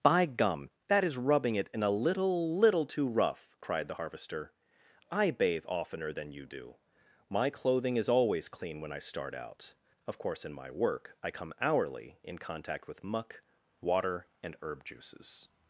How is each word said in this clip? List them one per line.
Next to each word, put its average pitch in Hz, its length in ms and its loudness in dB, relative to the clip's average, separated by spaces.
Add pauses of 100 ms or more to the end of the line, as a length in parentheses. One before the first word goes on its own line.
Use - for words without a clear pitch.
"By 175 220 6
gum, 101 460 0 (160)
that 202 160 4
is 160 120 0
rubbing 127 380 4
it 98 220 0
in 110 80 2
a 104 80 4
little 170 640 2
little 190 300 6
too 143 200 0
rough!" 107 520 0
cried 80 260 -2
the 82 100 -8
Harvester. 78 580 -8 (580)
"I 190 220 2
bathe 90 360 2
oftener 82 460 -4
than 73 180 -8
you 71 140 -12
do. 62 300 -12 (540)
My 113 200 2
clothing 127 480 2
is 107 100 2
always 117 400 4
clean 80 320 -10
when 76 120 -8
I 73 80 -6
start 69 340 -8
out. 60 400 -12 (320)
Of - 140 -8
course, - 260 -6
in 76 80 -8
my 67 160 -12
work 85 540 -2
I 87 80 -2
come 82 320 -10
hourly 76 640 0
in 87 140 -10
contact 80 500 -8
with - 180 -14
muck, 110 360 -6 (380)
water, 90 480 0 (160)
and 82 180 -10
herb 76 220 -8
juices." - 640 -14 (220)